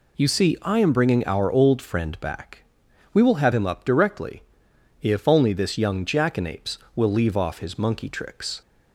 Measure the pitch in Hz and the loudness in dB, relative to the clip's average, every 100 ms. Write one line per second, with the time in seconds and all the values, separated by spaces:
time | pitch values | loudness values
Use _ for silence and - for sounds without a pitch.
0 | _ - 139 - 185 - - 220 196 123 | _ -4 -2 2 0 0 -2 2 2 4
1 | 123 123 - 98 98 131 135 131 - 87 | 4 2 0 -2 0 4 4 4 -2 -6
2 | 80 82 76 - - - _ _ _ _ | -6 -8 -10 -10 -16 -20 _ _ _ _
3 | _ 202 247 170 139 117 98 117 - 127 | _ 2 2 4 2 2 -2 -4 -2 0
4 | 202 - - - _ _ _ _ _ _ | 0 -2 -12 -12 _ _ _ _ _ _
5 | 113 104 - 156 120 95 95 - 107 95 | -2 0 2 4 4 0 -4 -2 -2 -2
6 | 87 147 160 - 85 - - - _ - | -4 -2 -2 -4 -8 -8 -12 -14 _ -2
7 | 110 104 117 98 85 - 85 - 110 110 | 0 2 0 0 -4 -6 -12 -6 -4 -4
8 | - - - _ - - _ _ _ | -8 -12 -14 _ -12 -12 _ _ _